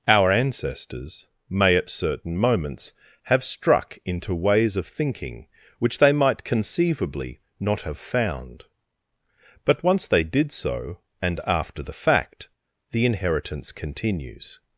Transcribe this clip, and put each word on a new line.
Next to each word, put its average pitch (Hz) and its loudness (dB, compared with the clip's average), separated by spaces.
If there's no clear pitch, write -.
Our 101 6
ancestors 98 -2
may 95 4
at 87 0
certain 82 -4
moments 90 -2
have 131 2
struck - 0
into 90 -4
ways 101 2
of 92 -4
thinking 69 -6
which 117 0
they 143 6
might 135 2
conceivably 104 -2
not 101 0
have 76 -6
found. 69 -4
But - 0
once 185 2
they 85 4
did 135 0
so, 62 -6
and 87 -2
after 80 -2
the - -10
fact, - -2
the 117 0
inheritance 87 -2
continues. 76 -6